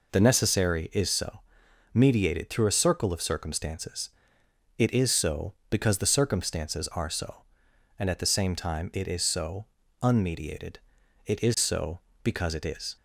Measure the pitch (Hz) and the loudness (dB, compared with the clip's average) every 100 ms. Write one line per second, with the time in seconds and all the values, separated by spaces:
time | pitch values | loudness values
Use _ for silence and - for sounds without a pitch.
0 | _ 98 113 127 113 - 90 82 80 104 | _ 4 6 6 2 2 2 0 -2 -2
1 | 90 - - - _ - _ _ _ 110 | 0 -2 -6 -12 _ -20 _ _ _ 4
2 | 135 120 87 80 - - 107 - 175 170 | 6 6 2 0 -4 0 2 4 2 2
3 | 104 85 - 78 80 76 78 82 - - | -2 -2 -2 -4 -4 -6 -6 -8 -10 -10
4 | - _ _ _ _ _ _ - 113 123 | -12 _ _ _ _ _ _ 0 2 2
5 | 127 - 85 76 80 - _ 110 113 104 | 2 2 0 -2 -8 -12 _ 0 0 2
6 | 98 - 139 98 - 85 76 80 80 92 | 2 2 2 0 -2 -6 -6 -6 -6 -6
7 | 78 - - - _ _ _ _ _ - | -6 -6 -8 -14 _ _ _ _ _ -4
8 | 95 85 - - 95 87 90 80 87 95 | -4 0 0 0 0 -2 -4 -4 -4 -6
9 | 90 87 - 90 80 95 - _ _ _ | -4 -2 -2 -2 -6 -8 -14 _ _ _
10 | 123 120 92 82 76 82 85 - _ _ | 4 4 2 -2 -8 -10 -12 -14 _ _
11 | _ _ - 107 117 113 - 82 78 90 | _ _ -4 0 2 0 0 -2 -4 -8
12 | _ _ - - 87 80 80 - - - | _ _ -4 -2 -4 -2 -6 -6 -10 -10